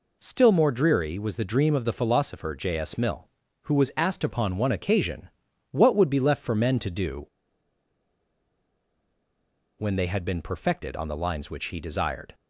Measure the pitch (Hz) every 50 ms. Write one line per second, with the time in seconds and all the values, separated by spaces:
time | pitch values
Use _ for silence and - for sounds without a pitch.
0 | _ _ _ _ - - - - 254 233 196 170 156 147 123 117 143 165 143 92
1 | 80 76 85 101 104 110 95 - 107 92 107 131 147 156 151 135 117 117 - -
2 | 123 113 117 139 139 - - - - 80 73 69 - 92 85 80 78 - - -
3 | 120 110 73 - - _ _ _ _ _ _ _ _ - 151 143 135 127 - -
4 | 160 185 185 - - 113 - 123 110 95 90 92 120 135 110 - - - 214 214
5 | - 85 71 - - - _ _ _ _ _ _ _ _ - 131 202 262 - 202
6 | 185 139 135 139 127 143 143 - - - 113 107 113 127 131 120 - 101 87 101
7 | 95 78 67 71 - _ _ _ _ _ _ _ _ _ _ _ _ _ _ _
8 | _ _ _ _ _ _ _ _ _ _ _ _ _ _ _ _ _ _ _ _
9 | _ _ _ _ _ _ _ _ _ _ _ _ _ _ _ _ 110 104 95 95
10 | 90 87 95 101 87 95 92 85 - - 92 - - - 175 - - 69 - -
11 | 80 78 76 78 82 90 85 76 71 - 78 69 - - 92 85 73 82 73 90
12 | 85 76 67 - - - - _ _